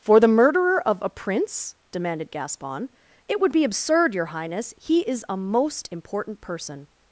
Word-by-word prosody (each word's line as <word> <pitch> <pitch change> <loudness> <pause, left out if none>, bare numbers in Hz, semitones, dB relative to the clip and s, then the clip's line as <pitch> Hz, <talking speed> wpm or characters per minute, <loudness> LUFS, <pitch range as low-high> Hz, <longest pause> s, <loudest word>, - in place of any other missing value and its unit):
"For 215 +1 +9
the 230 - +8
murderer 330 +11 +5
of 210 -4 +2
a 195 - -2
prince?" 230 - -4 0.2
demanded 170 -3 -5
Gaspon. 150 - -7 0.4
"It 435 -4 -1
would 385 -2 +3
be 320 -1 +4
absurd, 315 - +3
your 170 -3 -2
Highness. 165 +9 -7
He 330 +2 +2
is 250 -9 -4
a 195 - -4
most 240 +10 -1
important 205 +5 -8
person." 150 -5 -10
215 Hz, 170 wpm, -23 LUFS, -, 0.4 s, For